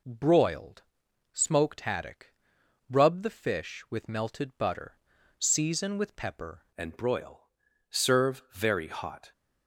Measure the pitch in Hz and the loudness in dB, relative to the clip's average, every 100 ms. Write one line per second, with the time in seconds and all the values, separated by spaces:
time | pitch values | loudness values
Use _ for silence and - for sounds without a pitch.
0 | 131 113 143 170 104 76 - - _ _ | -14 -2 6 6 6 0 -12 -20 _ _
1 | _ _ _ - - 151 151 - - 92 | _ _ _ -4 2 4 2 -2 -6 -4
2 | 58 - - _ _ _ _ _ _ 131 | -6 -16 -20 _ _ _ _ _ _ 4
3 | 151 180 220 - - 85 - - - 113 | 4 4 -8 -6 -4 -4 -6 -14 -8 -8
4 | - 110 113 - 135 _ 101 87 - _ | -6 -6 -6 -6 -8 _ -2 -2 -12 _
5 | _ _ _ _ - - 156 165 196 202 | _ _ _ _ 0 2 2 -2 -4 -4
6 | 208 - 104 - 82 82 _ - 82 - | -6 -4 -8 -8 -14 -14 _ -10 -10 -4
7 | 117 101 - - _ _ _ _ _ - | -2 -2 -4 -20 _ _ _ _ _ -2
8 | - 127 131 131 _ - 110 98 80 - | 2 4 2 -4 _ -2 0 0 -4 -8
9 | 82 73 - _ _ _ | -10 -12 -20 _ _ _